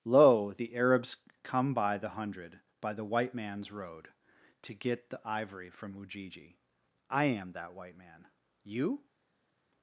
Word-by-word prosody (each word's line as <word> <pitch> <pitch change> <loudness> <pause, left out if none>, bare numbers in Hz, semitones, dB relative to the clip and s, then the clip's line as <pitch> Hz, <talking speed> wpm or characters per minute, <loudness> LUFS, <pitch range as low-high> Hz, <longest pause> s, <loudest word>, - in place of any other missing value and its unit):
Lo, 115 -4 +9
the 120 0 -6
Arabs 125 0 +4 0.3
come 130 +1 +1
by 105 -3 +2
the 105 +2 -6
hundred 100 -6 -9 0.2
by 105 - -3
the 110 +1 -7
white 120 +4 0
man's 100 -3 -7
road, 90 -6 -12 0.6
to - - -10
get 120 +2 -4
the - - -9
ivory 100 -4 -6
from 100 +3 -13
Ujiji. 100 -1 -14 0.5
"I 140 +2 +4
am 105 -10 -1
that 85 0 -11
white 90 -2 -15
man." 85 -2 -23 0.4
"You?" 130 - -2
105 Hz, 145 wpm, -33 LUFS, 95-120 Hz, 0.6 s, Lo